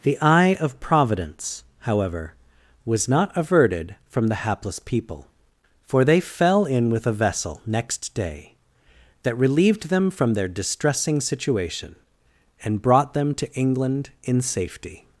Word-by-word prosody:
The 140 0 +1
eye 170 +5 +6
of 150 -4 -3
Providence, 95 - 0 0.2
however, 90 -7 -3 0.5
was 110 -3 0
not 160 +10 +2
averted 100 - +2
from 120 -3 0
the 110 - 0
hapless 100 -2 -5
people, 85 - -6 0.6
for 130 -1 +3
they 155 +6 +6
fell 185 +3 +2
in 120 -6 +1
with 115 0 -1
a 120 - +2
vessel 105 -5 -2
next 110 +1 -4
day 75 -3 -8 0.7
that 120 -2 -2
relieved 160 - +3
them 185 0 +2
from 135 -11 0
their 100 -3 -1
distressing 145 - -1
situation, - - -3 0.7
and 105 -2 -3
brought 130 +4 +4
them 145 0 -1
to - - -6
England 130 +1 -1
in 125 -1 +1
safety. 125 -9 -6
130 Hz, 140 wpm, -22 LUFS, 105-150 Hz, 0.7 s, eye